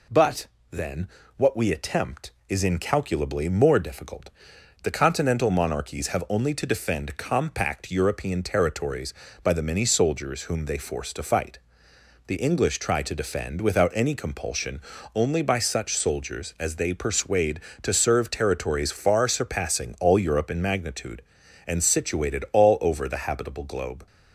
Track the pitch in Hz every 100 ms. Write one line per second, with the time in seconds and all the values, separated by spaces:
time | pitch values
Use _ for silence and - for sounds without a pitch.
0 | _ 131 147 123 - _ _ 90 76 71
1 | 92 - - - 131 113 110 80 - 170
2 | 65 65 - _ _ 98 95 87 - 143
3 | 143 78 71 71 80 95 151 127 80 -
4 | - - - _ - - - _ - -
5 | 156 170 139 123 120 90 85 73 71 71
6 | 69 92 - 107 135 147 135 110 - 76
7 | 71 - - 127 156 - 73 73 - 92
8 | 95 101 98 90 90 104 82 - 71 65
9 | - - - - 90 82 78 85 117 -
10 | 85 69 69 69 - 82 76 71 - 60
11 | - 80 - - - - _ _ _ -
12 | - - - 95 139 170 87 - - 80
13 | 71 - - 71 62 80 107 92 87 107
14 | 131 147 78 69 - 67 65 65 - -
15 | - 107 123 165 139 123 - 113 104 -
16 | 87 73 - 58 - - 80 80 87 87
17 | 117 - - 98 78 78 - - - 98
18 | - 120 113 - 107 90 85 73 71 -
19 | 98 107 123 - 127 98 87 - 62 55
20 | 90 101 87 73 73 85 95 98 80 67
21 | 62 58 _ _ - - - 85 - 80
22 | - 82 73 67 - 104 104 107 85 71
23 | 67 71 - 71 69 67 71 65 64 64
24 | - _ _